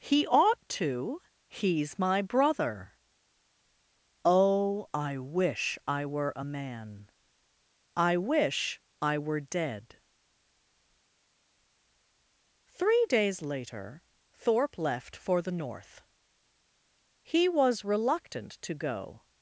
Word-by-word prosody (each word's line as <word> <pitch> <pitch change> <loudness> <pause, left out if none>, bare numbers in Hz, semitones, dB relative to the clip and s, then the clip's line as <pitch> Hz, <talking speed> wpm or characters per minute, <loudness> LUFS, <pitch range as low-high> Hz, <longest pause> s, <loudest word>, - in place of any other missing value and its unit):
He 290 +1 +4
ought 445 +3 +5
to. 145 - -2 0.3
He's 165 -4 -1
my 190 +1 +2
brother. 200 - +1 1.3
Oh, 195 +3 +4
I 145 -2 -3
wish 175 +8 -1
I 145 0 -1
were 145 0 -2
a 135 - -7
man; 115 -8 -9 0.9
I 175 +1 +4
wish 290 - +1 0.2
I 150 0 +1
were 150 0 -3
dead!" 140 - -5 2.7
Three 450 +6 +3
days 200 - +2
later 125 - -8 0.3
Thorpe 240 +1 +1
left 135 -6 -3
for 180 -2 0
the 185 - -5
north. 170 -4 -8 1.2
He 340 +2 +3
was 260 - +3
reluctant 225 +11 -2
to - - -5
go. - - -7
175 Hz, 95 wpm, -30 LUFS, 145-220 Hz, 2.7 s, ought